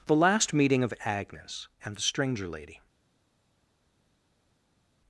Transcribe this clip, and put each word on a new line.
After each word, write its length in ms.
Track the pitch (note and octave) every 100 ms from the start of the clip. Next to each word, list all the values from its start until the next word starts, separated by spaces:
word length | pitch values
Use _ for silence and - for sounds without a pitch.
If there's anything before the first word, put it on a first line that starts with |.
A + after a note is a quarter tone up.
| -
THE 80 |
LAST 360 | D#3 F3 G#3+ -
MEETING 320 | D3+ C#3 C3
OF 120 | B2 -
AGNES 600 | A2+ G2+ - D#2 - - - _
AND 120 | - G2+
THE 60 |
STRANGER 460 | - - C3 A#2 F#2
LADY. 340 | D#2+ D2+ - _ _ _ _ _ _ _ _ _ _ _ _ _ _ _ _ _ _ _ _ _ _